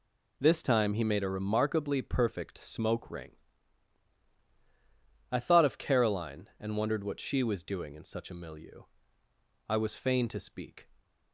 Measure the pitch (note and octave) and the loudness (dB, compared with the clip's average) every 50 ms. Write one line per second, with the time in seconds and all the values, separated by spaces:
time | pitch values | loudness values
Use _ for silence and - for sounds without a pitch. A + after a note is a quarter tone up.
0 | _ _ _ _ _ _ _ _ B2+ D3+ E3+ - - - A#2+ A2 G#2 G#2 G#2 A2 | _ _ _ _ _ _ _ _ 4 4 4 4 2 2 2 4 4 2 2 0
1 | A2+ A2 G#2 G#2 G2 F#2+ F#2+ F#2+ G2 G2 G#2+ A#2 C#3 C#3 - D#3+ D3 C#3+ C#3+ C3+ | 2 2 2 0 0 0 -2 -2 0 2 2 2 2 2 0 -2 0 0 -2 -2
2 | B2+ _ - - B2 A2+ - - E2 - _ - - - - - A2 A2 A#2 A#2 | -2 _ 2 2 2 2 0 -6 -10 -8 _ -16 -8 -8 -4 -2 0 0 0 0
3 | - - F2 C#2+ C2 - - _ _ _ _ _ _ _ _ _ _ _ _ _ | -2 -8 -12 -12 -12 -14 -20 _ _ _ _ _ _ _ _ _ _ _ _ _
4 | _ _ _ _ _ _ _ _ _ _ _ _ _ _ _ _ _ _ _ _ | _ _ _ _ _ _ _ _ _ _ _ _ _ _ _ _ _ _ _ _
5 | _ _ _ _ _ _ B2+ B2 - - F3 E3+ D#3 C3+ - - - - C#3 B2+ | _ _ _ _ _ _ -4 -4 2 6 6 6 6 6 0 -4 0 2 4 4
6 | B2 A2 G2+ F2+ E2 D2 C#2+ D#2 - - _ _ A2 A2 G#2+ G#2+ G#2+ A2 A2 G#2 | 4 4 2 0 -4 -6 -10 -12 -16 -18 _ _ -6 -4 -2 0 0 0 0 -2
7 | G2 G2+ F#2+ - - - - C3+ B2+ A#2 G#2 F2+ - - G2+ F2+ E2 D2 C#2+ D2+ | -2 -4 -6 -6 -6 -2 -2 0 0 0 -2 -4 -4 -4 -4 -4 -4 -8 -10 -14
8 | D2+ - - F#2 - - F#2 F2 F2 E2 D#2+ D#2 D#2+ - - - - _ _ _ | -14 -10 -10 -10 -10 -10 -10 -10 -10 -10 -10 -12 -14 -16 -18 -20 -20 _ _ _
9 | _ _ _ _ _ _ _ _ _ _ _ _ _ - A2 A2 A2 G#2+ - - | _ _ _ _ _ _ _ _ _ _ _ _ _ 0 0 2 2 0 -2 -2
10 | - C3 B2+ B2+ A#2+ A2 - G2 - - _ - D#2+ - _ - - _ - _ | 0 2 2 2 2 0 -2 -6 -8 -8 _ -10 -10 -10 _ -20 -20 _ -20 _
11 | _ _ _ _ _ _ | _ _ _ _ _ _